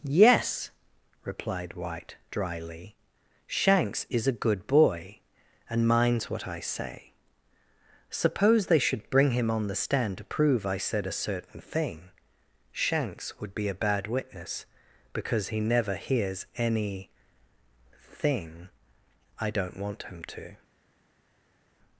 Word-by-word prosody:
"Yes," 200 - +6 0.5
replied 90 -1 -5
White, 85 -1 -8
dryly, 85 0 -6 0.5
"Shanks 195 -3 +3
is 120 +2 +1
a 120 -5 -1
good 105 -4 0
boy, 130 - +4 0.5
and 115 0 +2
minds 120 -1 +3
what - - -4
I - - -6
say. - - -4 0.9
Suppose 215 0 +3
they 165 -3 +6
should 115 -4 -1
bring 135 +1 +6
him 120 -2 +1
on 110 -2 -1
the 100 - -4
stand 115 -6 +1
to - - -11
prove 140 -9 +2
I 95 0 -1
said - - -1
a - - -2
certain - - -4
thing, 90 +4 -4 0.6
Shanks - - -2
would 105 -2 -8
be 105 -1 -2
a 100 - -2
bad 100 0 0
witness, 125 +4 -5 0.5
because 110 -4 -2
he 110 -1 -3
never 110 -2 +2
hears 100 -3 -1
any 105 -5 -2 0.9
thing 90 - -4 0.7
I 110 - -1
don't 100 -4 -3
want 100 0 -6
him 85 -3 -11
to." - - -12
105 Hz, 125 wpm, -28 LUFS, 95-125 Hz, 0.9 s, Yes